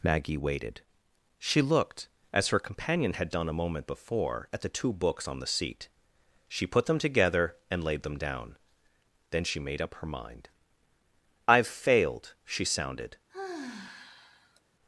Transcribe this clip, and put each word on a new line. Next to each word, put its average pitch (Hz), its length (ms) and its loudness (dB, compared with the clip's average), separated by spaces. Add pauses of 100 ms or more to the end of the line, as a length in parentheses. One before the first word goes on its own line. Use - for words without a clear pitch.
Maggie 80 340 2
waited; 69 440 -4 (560)
she - 240 2
looked, 139 460 0 (260)
as 98 140 2
her 107 100 2
companion 131 560 0
had 85 160 -2
done 82 180 0
a 80 140 -2
moment 82 240 -2
before, 69 640 -4
at - 100 -6
the - 80 -4
two - 220 -2
books 87 360 -2
on 67 120 -6
the 64 80 -8
seat; - 420 -4 (580)
she - 180 -2
put - 220 2
them 160 100 2
together 90 580 2 (140)
and 90 140 -2
laid 76 180 -2
them 76 160 -6
down; 65 380 -6 (720)
then 82 140 0
she - 160 -4
made 71 220 -4
up 82 140 -6
her - 120 -10
mind. 58 420 -10 (960)
"I've 117 220 8
failed!" 85 680 2 (140)
she - 180 -2
sounded 65 520 -4 (1700)